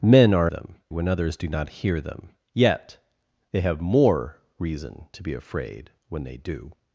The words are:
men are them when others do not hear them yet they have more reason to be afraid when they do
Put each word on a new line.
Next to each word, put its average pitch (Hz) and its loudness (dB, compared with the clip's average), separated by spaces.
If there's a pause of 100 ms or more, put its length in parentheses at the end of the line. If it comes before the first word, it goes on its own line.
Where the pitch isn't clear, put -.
men 117 8
are 85 2
them - -6 (140)
when 85 -4
others 85 -2
do - -8
not 76 -6
hear 87 -4
them - -14 (240)
yet 117 0 (540)
they 95 -2
have 85 -2
more 87 2 (180)
reason 78 -8
to - -20
be 80 -6
afraid 60 -10 (180)
when 78 -8
they 64 -14
do 76 -12 (240)